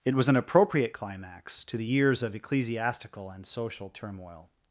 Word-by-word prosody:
It 130 +1 0
was 130 0 +2
an 140 - +6
appropriate 150 - +3
climax 95 -4 -12
to - - -7
the 110 -1 -5
years 135 +1 +2
of 115 -3 -5
ecclesiastical 115 -5 -4
and 95 0 -16
social 115 -3 -8
turmoil. 90 -5 -15
115 Hz, 165 wpm, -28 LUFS, 95-130 Hz, -, an